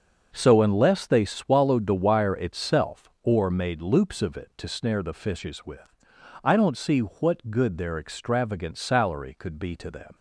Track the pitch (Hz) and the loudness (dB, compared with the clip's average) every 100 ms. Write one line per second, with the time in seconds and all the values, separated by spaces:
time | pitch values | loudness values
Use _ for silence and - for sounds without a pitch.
0 | _ _ _ - 131 110 107 101 147 196 | _ _ _ 2 6 6 6 4 2 2
1 | - 123 101 - - 135 139 123 101 95 | 2 2 2 -6 0 2 4 2 0 2
2 | 98 110 101 92 90 - - 151 - - | 2 2 2 -2 -6 -8 0 0 0 -6
3 | _ _ - 117 95 90 87 82 87 147 | _ _ 0 2 2 0 -2 -4 2 2
4 | 202 - 95 69 - - - - 117 104 | 2 -2 -6 -6 -16 -14 -12 -6 -2 -2
5 | 85 78 107 87 - - - 71 - _ | -4 -6 -6 -6 -8 -12 -16 -18 -20 _
6 | _ _ - - 131 202 196 123 - 139 | _ _ -20 -6 0 4 2 0 0 0
7 | 104 - 160 175 113 113 123 82 85 80 | 0 -2 -2 -2 -4 0 0 -2 -6 -6
8 | 76 - - 120 117 95 82 - - 127 | -10 -12 -2 -2 -2 -6 -8 -10 -2 0
9 | 104 76 67 - 92 78 92 85 85 78 | 0 -4 -10 -12 -12 -8 -8 -8 -12 -14
10 | - - | -18 -20